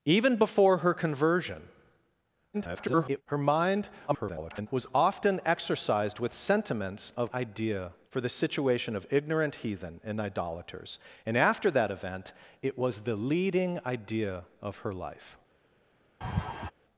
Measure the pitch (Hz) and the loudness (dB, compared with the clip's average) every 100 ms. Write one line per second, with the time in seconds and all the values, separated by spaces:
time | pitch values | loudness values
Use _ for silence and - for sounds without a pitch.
0 | 143 190 254 233 214 - 196 185 175 170 | 4 4 4 4 4 6 6 6 4 2
1 | 170 139 156 180 - 80 - - _ _ | -2 2 4 2 -2 -10 -14 -20 _ _
2 | _ _ _ _ _ 208 190 - - 160 | _ _ _ _ _ -8 -6 -6 2 2
3 | 135 139 - 147 143 156 175 202 202 - | 2 -4 -2 0 2 4 2 0 -2 -10
4 | - 147 101 80 80 - 107 131 - 135 | -4 -2 -2 -6 -8 -8 -2 -4 2 4
5 | 175 - 202 185 - 170 - 160 - 104 | 4 4 2 2 0 0 0 -2 2 2
6 | 104 - 120 - - 208 214 120 95 104 | 2 0 -4 -2 0 0 0 -4 -4 -6
7 | - - 120 127 123 104 110 98 90 - | -8 -4 -4 -2 -6 -2 -2 -2 -6 -12
8 | _ 135 120 - 160 - 135 120 - 104 | _ -4 -4 -2 -2 2 2 2 0 -4
9 | 92 139 151 160 151 - 117 98 87 85 | 0 0 2 0 0 -2 -6 -6 -8 -10
10 | 110 107 104 95 87 85 - 85 80 - | -6 -4 -4 -4 -4 -6 -10 -12 -12 -14
11 | - - - 117 175 220 202 135 104 95 | -18 -10 0 4 4 4 2 4 2 -2
12 | 92 92 - - - _ 135 131 127 107 | -6 -8 -12 -20 -20 _ -6 -2 -2 -2
13 | 107 104 123 170 190 180 180 175 127 127 | -4 -2 0 0 2 0 0 -2 -4 -6
14 | 101 110 104 92 85 _ 104 - 110 92 | -4 -2 -2 -4 -10 _ -10 -6 -8 -6
15 | 80 - - - _ _ _ _ _ _ | -8 -12 -20 -20 _ _ _ _ _ _
16 | _ _ - - - - - _ _ | _ _ -4 -4 -4 -8 -12 _ _